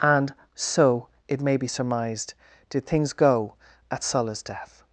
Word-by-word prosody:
And 145 -1 +5 0.2
so, 125 -3 +3 0.2
it 140 -1 -2
may 140 -1 +3
be 130 -1 -4
surmised, 115 -3 -3 0.4
did 135 - -3
things 150 -4 +1
go 125 -9 +4 0.4
at - - -4
Sulla's 110 -3 -1
death. - - -12
130 Hz, 145 wpm, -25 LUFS, 120-140 Hz, 0.4 s, And